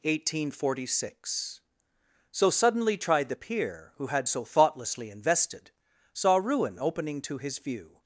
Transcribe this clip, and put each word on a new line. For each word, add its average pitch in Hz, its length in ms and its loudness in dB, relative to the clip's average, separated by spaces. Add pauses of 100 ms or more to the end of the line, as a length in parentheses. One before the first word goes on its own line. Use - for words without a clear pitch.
Eighteen 156 460 0
forty 127 680 -2
six - 420 -8 (720)
so 190 160 4
suddenly 226 480 2
tried; 147 320 2
the 131 60 -2
peer, 107 640 -6
who 139 80 -4
had 127 240 -2
so 123 180 -2
thoughtlessly 123 640 2
invested, 107 640 -2 (420)
saw 185 240 4
ruin 190 420 0
opening 151 440 -2
to 139 160 -8
his 135 180 -6
view. 104 380 -8 (100)